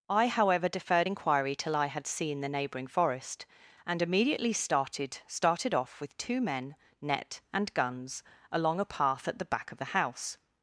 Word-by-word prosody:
I 220 +5 +5
however 190 -6 +4
deferred 180 -1 +2
inquiry 145 -8 +1
till 155 +1 -2
I 145 -1 +3
had 145 0 -7
seen 150 -4 -2
the 140 - -3
neighbouring 140 -2 -3
forest, 130 -2 -1 0.4
and 175 0 -1
immediately 225 - +3
started 135 -7 0
started 170 +8 +2
off 125 +3 -1
with 145 - -10
two 250 +1 -2
men, 140 - -3 0.2
net, 145 -1 -3
and 200 +1 -1
guns, 125 +1 -2 0.3
along 165 +1 +2
a 200 - +2
path 135 -8 0
at - - -3
the - - -6
back - - -3
of - - -14
the - - -5
house. - - 0
160 Hz, 175 wpm, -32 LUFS, 140-190 Hz, 0.4 s, I